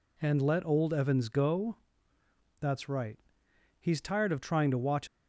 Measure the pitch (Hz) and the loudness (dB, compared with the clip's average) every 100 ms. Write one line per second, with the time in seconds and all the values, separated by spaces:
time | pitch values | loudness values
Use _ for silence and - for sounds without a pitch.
0 | _ _ 151 147 139 165 160 151 160 151 | _ _ 0 2 2 0 2 2 2 0
1 | 139 131 113 139 143 170 226 - _ _ | 2 2 2 0 0 0 -4 -8 _ _
2 | _ _ _ _ _ _ 147 135 - 135 | _ _ _ _ _ _ -4 -4 -4 -6
3 | 113 107 _ _ _ _ _ _ - 160 | -6 -10 _ _ _ _ _ _ -2 -2
4 | - 202 208 147 - 160 147 127 135 143 | -2 -2 0 -2 0 0 2 2 0 -2
5 | - _ | -4 _